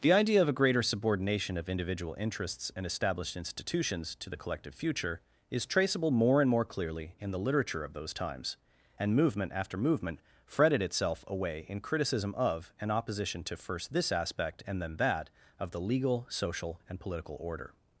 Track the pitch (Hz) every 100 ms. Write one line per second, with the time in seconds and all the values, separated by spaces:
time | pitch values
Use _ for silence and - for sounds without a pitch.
0 | 151 190 220 208 156 131 135 123 110 104
1 | 110 101 98 104 - 87 85 90 87 87
2 | 85 - 110 - 90 - - - 90 -
3 | 101 90 85 90 85 - - 175 - 87
4 | 80 - - - - 82 71 - 160 -
5 | 87 82 _ _ _ 123 - 190 190 185
6 | 160 120 117 139 135 117 113 - 82 80
7 | 80 - 101 92 110 143 - 82 73 76
8 | 78 - 87 65 - - _ _ _ -
9 | 104 113 160 104 95 95 95 95 135 151
10 | 87 78 _ _ _ - 156 135 92 -
11 | 90 82 - 95 92 78 78 101 - 156
12 | 139 120 101 - 127 82 - - 104 107
13 | 113 101 98 87 85 87 - 87 - 156
14 | - 87 80 - 80 - - 95 82 80
15 | 127 87 - _ - _ 92 87 95 131
16 | 131 123 120 - 92 - 85 85 - 92
17 | 98 85 78 73 85 80 - _ _ _